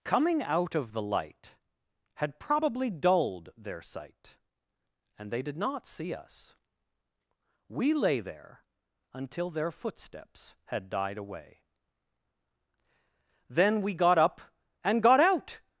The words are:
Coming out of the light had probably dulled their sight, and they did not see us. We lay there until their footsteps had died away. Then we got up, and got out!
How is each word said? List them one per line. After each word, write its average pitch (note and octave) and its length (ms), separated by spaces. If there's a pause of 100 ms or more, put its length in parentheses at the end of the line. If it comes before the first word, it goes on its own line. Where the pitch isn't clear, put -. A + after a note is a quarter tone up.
Coming D4+ 380
out E3+ 340
of B2+ 160
the A2 100
light G2 540 (600)
had D3 240
probably C4 500
dulled D3 640
their G2 260
sight, - 560 (800)
and G#2 140
they A#2+ 100
did C#3+ 160
not G#3 280
see E3+ 280
us. - 420 (1120)
We G#3 240
lay F#3+ 260
there E2 460 (480)
until C3+ 360
their D#3 220
footsteps - 840 (100)
had F#2+ 240
died G2 280
away. F#2+ 460 (1900)
Then G3+ 320
we G3 120
got F3 240
up, D#3+ 240 (420)
and A3 200
got B3+ 160
out! F4 420 (200)